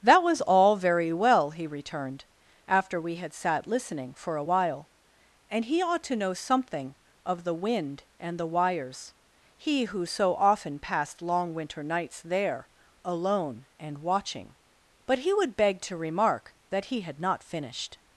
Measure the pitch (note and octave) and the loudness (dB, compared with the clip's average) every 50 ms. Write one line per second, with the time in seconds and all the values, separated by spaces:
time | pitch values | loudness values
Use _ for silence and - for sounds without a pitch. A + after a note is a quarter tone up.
0 | - A#3 D4+ F#4 E4+ F4 E4 - - - F#3 F#3+ F#3+ G3+ G#3+ G3 F3+ F3+ F3 F3 | 10 10 8 8 8 4 2 2 4 6 8 8 8 8 6 6 2 2 4 4
1 | E3+ E3 E3 E3+ G#3+ B3 A#3+ F#3+ D3 D3 D#3 E3+ E3 D3+ D3 C#3+ C#3+ - - D3+ | 2 0 0 2 6 6 6 6 4 2 -2 -8 -8 -8 -8 -10 -10 -8 -6 -6
2 | C3+ C3 C3+ C3+ - _ _ _ _ _ _ _ _ - G3 F#3+ F#3 - - E3+ | -6 -6 -8 -12 -16 _ _ _ _ _ _ _ _ 2 2 2 2 0 -6 -4
3 | D#3+ E3+ E3+ E3+ F3+ D3+ - - - F3+ D#3 D3 - - A3 B3+ - - E3+ D3 | -4 -4 -6 -6 -8 -10 -10 -4 0 0 0 0 0 -2 -2 -2 -2 -4 -8 -8
4 | B2+ B2+ D3 - - F#3 D#3+ D3+ D3 E3 F3+ F#3 F#3 E3+ C#3 C#3 D3+ _ _ _ | -8 -10 -12 -10 -8 -6 -4 -4 0 2 2 2 2 2 -2 -4 -12 _ _ _
5 | _ _ _ _ _ _ _ _ _ _ G3+ A3+ A3+ A3+ D#4 F4 F#4 E4+ F4 E4 | _ _ _ _ _ _ _ _ _ _ -4 -4 -2 0 0 0 2 0 0 -2
6 | - - C4+ A3 G3+ F#3 F#3 - - - C4 C4 B3+ - - D3 C3+ C3 C3 _ | -2 -4 -2 -2 0 -2 -2 -4 0 0 0 0 0 -4 -8 -8 -8 -10 -14 _
7 | _ _ _ _ _ F3+ F3+ F3 F3 F3 E3+ E3 F#3 A3 A#3+ G#3 D#3 C#3 C#3+ C#3+ | _ _ _ _ _ -6 -6 -4 -2 -4 -4 -2 -2 -2 -2 -2 -2 -6 -8 -12
8 | _ _ _ _ F3+ E3+ F3 E3+ E3+ D#3+ E3 F3 F3+ F#3 F3+ D#3+ C3 B2+ C3 - | _ _ _ _ -8 -8 -6 -6 -6 -2 0 2 2 2 0 -2 -6 -8 -12 -16
9 | - - _ _ _ _ _ _ _ _ _ _ - D#4 D4 C4+ A#3+ F#3+ F#3+ F#3+ | -18 -18 _ _ _ _ _ _ _ _ _ _ -2 0 0 0 0 -2 -2 -4
10 | F3 E3+ - - G#3 F#3 E3+ - G3 G3+ G#3 G#3 - D#3+ C#3+ D3 - - F#3+ D#3+ | -4 -4 0 2 2 2 4 4 4 4 4 2 -2 -10 -10 -8 -6 -4 -2 -2
11 | D3 - - - E3+ F3 F3 F3+ F3 E3+ D#3+ D#3+ D3+ D3 - D#3+ D3 D3+ E3 F3 | -2 -4 -8 -10 -4 -2 0 0 -2 -2 -6 -8 -8 -8 -10 -10 -6 -4 -4 -4
12 | E3+ - - - - E3 F3+ F#3+ G3+ F3+ C3 A#2+ - _ _ _ _ _ _ _ | -4 -6 -12 -16 -8 -4 -2 0 0 -2 -4 -4 -10 _ _ _ _ _ _ _
13 | - F3+ F3 E3 F3 F#3+ G#3 G3+ E3+ C#3+ A#2 A2+ C3 _ _ - D#3+ D3+ D3 C#3+ | -8 -6 -4 -2 0 0 0 0 -2 -4 -8 -12 -16 _ _ -14 -12 -12 -12 -6
14 | D3+ F3 F#3 G3+ G3 - - A#2+ - - - _ _ _ _ _ _ _ _ _ | -2 0 0 0 -2 -4 -12 -12 -14 -18 -20 _ _ _ _ _ _ _ _ _
15 | _ - C4 B3+ C#4 F4+ G4 G#4 F#4+ C4+ G3 - G#3+ G3+ F#3+ F3+ - - F#3+ D#3+ | _ -2 -2 0 2 0 2 2 2 0 2 2 2 2 2 -2 -8 -10 -8 -6
16 | E3 D#3+ D#3+ F3+ A3 G#3+ C#3+ A2+ _ - _ _ _ _ F#3+ G3 G3 - C4+ A#3 | -6 -4 0 2 2 2 2 0 _ -18 _ _ _ _ -4 -4 -4 -2 -6 -6
17 | F3+ E3+ C#3 C#3+ E3+ F#3+ E3+ - - - - E3 C3+ A#2 A#2 - - - - _ | -6 -8 -10 -4 -2 -2 -2 -2 -6 -8 -8 -8 -8 -8 -10 -10 -12 -12 -14 _
18 | _ _ _ | _ _ _